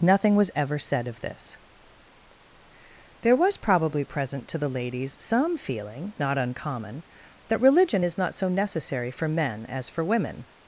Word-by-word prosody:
Nothing 195 +4 +5
was 205 -2 +4
ever 150 0 -1
said 125 -4 +1
of 120 -1 -10
this. - - -3 1.6
There 240 +2 +6
was 375 +8 +3
probably 160 -7 +1
present 140 -2 -5
to - - 0
the 145 -2 -2
ladies 130 +1 -3
some 300 +9 +3
feeling, 130 - -8
not 140 -2 -1
uncommon, 125 0 -5 0.5
that 225 0 0
religion 265 - +5
is 175 -1 0
not 185 -3 -1
so 190 - 0
necessary 165 -10 0
for 160 +5 -4
men 140 -9 -2
as 130 -1 -1
for 165 0 -4
women. 225 +6 -2
155 Hz, 155 wpm, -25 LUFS, 130-200 Hz, 1.6 s, There